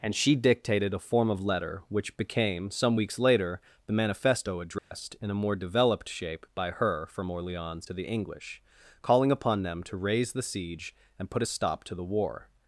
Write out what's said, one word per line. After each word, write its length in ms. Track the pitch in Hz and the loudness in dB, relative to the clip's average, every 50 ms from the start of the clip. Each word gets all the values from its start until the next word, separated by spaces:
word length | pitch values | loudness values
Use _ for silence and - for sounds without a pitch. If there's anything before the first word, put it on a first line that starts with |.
And 140 | - 107 101 | -2 -2 0
she 200 | - - 135 147 | 2 4 4 4
dictated 580 | 131 117 127 117 - - - 104 101 101 98 101 | 6 6 6 4 4 2 0 2 2 2 0 -2
a 60 | 101 | -4
form 300 | - - - 120 117 110 | -4 0 2 4 4 4
of 140 | 104 92 95 | 2 0 0
letter 400 | 101 95 87 87 80 80 85 - | 0 0 0 -2 -6 -8 -10 -10
which 300 | _ 101 104 104 - - | _ -2 -2 -2 -2 -6
became, 540 | - 110 - - 120 113 104 92 87 95 98 | -6 -6 -2 0 0 0 0 0 -4 -6 -6
some 260 | - - - 120 117 | -4 0 2 2 2
weeks 240 | 107 107 98 - - | 2 0 -2 -2 2
later, 420 | 123 127 127 107 92 87 90 - _ - - _ _ | 4 6 6 6 4 -2 -4 -8 _ -20 -20 _ _
the 60 | - | -2
manifesto 680 | 104 110 110 107 98 - - 131 127 - - 101 92 87 | 0 2 2 0 -2 2 2 2 2 2 -2 -4 -6 -6
addressed 560 | 87 85 - 98 _ _ - - - - - - | -6 -6 -8 -8 _ _ -14 -14 -12 -14 -12 -8
in 100 | 107 104 | -6 -4
a 100 | 101 101 | -2 0
more 160 | 104 104 104 | 0 0 0
developed 520 | 92 92 90 90 123 127 123 104 - - - | -2 -4 -2 2 4 4 4 4 2 -4 -12
shape 380 | - - 92 82 80 80 - _ _ | -10 -8 -6 -6 -8 -10 -12 _ _
by 160 | 98 92 87 | -4 -4 -4
her 360 | 87 - 120 107 85 76 80 | 0 0 2 2 2 0 -6
from 240 | - - - 95 90 | -8 -8 -6 -4 -4
Orleans 540 | 87 87 87 90 90 85 82 82 82 82 - | -4 -4 -4 -4 -6 -6 -6 -6 -8 -10 -10
to 100 | - 92 | -8 -8
the 140 | 92 87 | -6 -4
English, 540 | - 113 113 98 85 - - - - - - _ _ _ - - - - _ | -2 -2 -2 -2 -4 -8 -12 -12 -16 -16 -16 _ _ _ -20 -20 -20 -20 _
calling 300 | - - 123 127 135 139 | 2 4 6 6 6 6
upon 320 | 139 135 - 120 110 101 95 | 4 2 2 2 2 2 0
them 200 | 87 85 85 87 | -2 -4 -6 -8
to 140 | - - | -8 -6
raise 360 | 92 92 101 107 120 123 - - | -2 0 2 2 2 0 0 -4
the 80 | 127 | -6
siege 520 | - - - 101 87 85 85 82 - - _ _ _ _ _ | -6 -4 -6 -6 -6 -6 -8 -10 -10 -14 _ _ _ _ _
and 120 | - 92 - | -10 -10 -4
put 140 | - - | -2 -2
a 20 | 117 | -2
stop 400 | - - - 107 85 78 - - | -2 -2 0 0 0 0 -2 -6
to 100 | - - | -10 -8
the 80 | 87 90 | -8 -4
war. 440 | 90 101 107 101 82 - - - _ _ _ _ | -2 0 0 0 0 -4 -10 -16 _ _ _ _